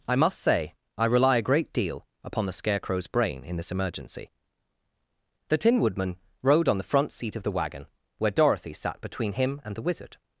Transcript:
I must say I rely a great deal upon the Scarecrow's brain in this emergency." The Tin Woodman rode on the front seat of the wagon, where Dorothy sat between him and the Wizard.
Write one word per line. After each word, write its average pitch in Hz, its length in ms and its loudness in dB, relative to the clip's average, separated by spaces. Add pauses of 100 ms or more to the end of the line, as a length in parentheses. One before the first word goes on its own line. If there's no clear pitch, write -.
I 127 80 2
must 151 240 2
say 87 340 0 (240)
I 113 80 2
rely 123 320 4
a 117 40 2
great 131 320 0
deal 85 320 -2 (180)
upon - 220 -2
the 92 80 -2
Scarecrow's 98 540 -2
brain 85 360 -2
in 85 120 -6
this 85 160 -4
emergency." 87 600 -6 (1160)
The 156 100 2
Tin 233 220 4
Woodman 95 380 0 (240)
rode 151 260 4
on 110 100 2
the 98 60 -4
front 143 280 2
seat 110 240 -4
of 104 80 -6
the 104 80 -2
wagon, 78 360 -4 (300)
where 107 140 2
Dorothy 104 420 2
sat - 280 -6
between 104 320 -4
him 131 300 -2
and 104 120 -8
the 110 60 -8
Wizard. - 360 -6 (240)